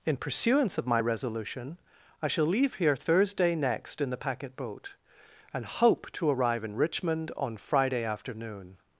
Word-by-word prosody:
In 155 -4 0
pursuance 230 - +3
of - - -4
my 120 -1 +3
resolution, 115 - -3 0.4
I - - 0
shall 155 - +3
leave 245 - +2
here 155 -7 +3
Thursday 175 +3 +3
next 135 -2 -2
in 140 -3 -1
the 125 - -3
packet 130 -1 -6
boat, 395 - -9 0.6
and - - -4
hope 235 0 +3
to 160 -4 0
arrive 120 -4 +1
in 105 -1 -8
Richmond 160 +2 -1
on 125 -6 -3
Friday 130 0 +1
afternoon. 110 -4 -7
135 Hz, 160 wpm, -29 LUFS, 115-165 Hz, 0.6 s, pursuance